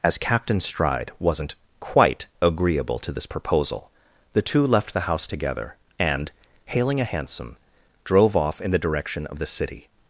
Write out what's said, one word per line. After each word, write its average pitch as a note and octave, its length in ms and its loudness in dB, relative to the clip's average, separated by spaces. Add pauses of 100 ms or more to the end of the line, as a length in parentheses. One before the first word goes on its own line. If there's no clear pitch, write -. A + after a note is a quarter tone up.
As E2+ 140 2
Captain A#2 420 0
Stride C2 600 -2
wasn't D#2+ 360 -2 (240)
"quite - 480 2 (140)
agreeable" D#2+ 580 2
to - 120 -8
this C2+ 160 -8
proposal, - 640 -2 (440)
the G#2+ 80 4
two C#3+ 240 2
left A2+ 280 2
the F2 80 -2
house E2 260 -2
together, C2+ 500 -6 (220)
and, D2+ 320 -2 (360)
hailing C3 340 -2
a B2+ 40 0
hansom, C2+ 540 -6 (480)
drove G2 320 6
off D#2 240 0
in F#2 120 -2
the F2+ 60 4
direction D2+ 500 -2
of D2+ 120 -12
the D2+ 60 -4
City. - 440 -4 (200)